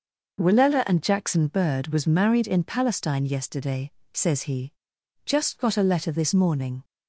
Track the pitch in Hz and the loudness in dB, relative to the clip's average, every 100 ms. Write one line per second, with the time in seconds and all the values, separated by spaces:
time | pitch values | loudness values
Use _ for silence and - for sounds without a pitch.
0 | _ _ _ - 170 214 277 285 - 175 | _ _ _ -2 2 4 4 2 2 0
1 | - 202 - 170 151 196 175 135 135 151 | 2 -2 0 0 0 0 0 0 -2 -2
2 | 156 160 208 240 220 185 165 247 254 - | 0 2 4 2 2 0 0 -2 -2 -2
3 | 156 139 139 135 - 139 135 131 139 _ | -2 -2 -2 -4 -4 -6 -4 -4 -8 _
4 | _ - 175 143 - 131 131 _ _ _ | _ -4 -2 -2 -2 -6 -6 _ _ _
5 | _ _ - 285 - - 233 208 190 175 | _ _ -2 -2 -2 -2 -2 2 2 2
6 | 165 151 156 185 180 143 131 127 - _ | 0 -2 0 2 2 0 -4 -8 -12 _